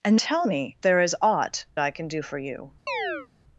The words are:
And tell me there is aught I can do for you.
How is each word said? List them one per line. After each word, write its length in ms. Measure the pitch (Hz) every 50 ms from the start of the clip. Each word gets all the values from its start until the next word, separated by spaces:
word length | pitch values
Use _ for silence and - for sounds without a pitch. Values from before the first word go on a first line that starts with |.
| -
And 120 | 208 214
tell 300 | 220 - - 294 339 349
me 320 | 226 170 139 135 - - _
there 200 | - 190 180 180
is 160 | 175 170 - -
aught 440 | - 220 208 156 131 - - - - _ _ 151
I 120 | 143 143
can 160 | 143 - 165
do 140 | 156 156 156
for 160 | 147 - 143
you. 340 | 143 135 139 127 - - 139 _ _ _ - - - 415 349 320 294 - _ _ _ _ _ _